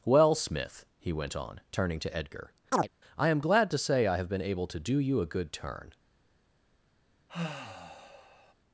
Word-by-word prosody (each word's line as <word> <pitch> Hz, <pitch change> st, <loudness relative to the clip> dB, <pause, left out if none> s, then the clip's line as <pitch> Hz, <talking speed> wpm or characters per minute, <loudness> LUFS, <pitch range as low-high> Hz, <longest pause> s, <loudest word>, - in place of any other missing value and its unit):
Well, 155 Hz, +6 st, +8 dB
Smith," 90 Hz, -, -4 dB
he 90 Hz, -, -5 dB
went 75 Hz, -3 st, -4 dB
on, -, -, -8 dB
turning 85 Hz, -4 st, -1 dB
to -, -, -5 dB
Edgar, -, -, -8 dB, 0.7 s
"I 155 Hz, +4 st, +5 dB
am 155 Hz, -2 st, +4 dB
glad 200 Hz, +8 st, +5 dB
to 150 Hz, -, 0 dB
say 135 Hz, -2 st, +3 dB
I 90 Hz, -, +2 dB
have 95 Hz, -2 st, -4 dB
been 95 Hz, -1 st, -2 dB
able 95 Hz, -1 st, -2 dB
to 85 Hz, 0 st, -8 dB
do 125 Hz, -, 0 dB
you 135 Hz, -2 st, +2 dB
a -, -, -2 dB
good 90 Hz, -6 st, -5 dB
turn. -, -, -9 dB
100 Hz, 160 wpm, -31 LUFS, 90-145 Hz, 0.7 s, Well